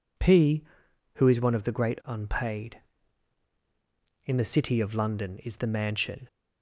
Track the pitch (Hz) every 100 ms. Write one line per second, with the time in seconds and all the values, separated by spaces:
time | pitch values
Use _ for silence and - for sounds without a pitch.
0 | _ _ - 185 147 151 - _ _ _
1 | _ - 131 117 120 117 101 110 117 120
2 | - 113 107 - 120 107 113 - _ _
3 | _ _ _ _ _ _ _ _ _ _
4 | _ _ - 127 113 156 - 120 104 110
5 | 110 107 98 95 123 - 117 110 107 104
6 | - 90 - _ _ _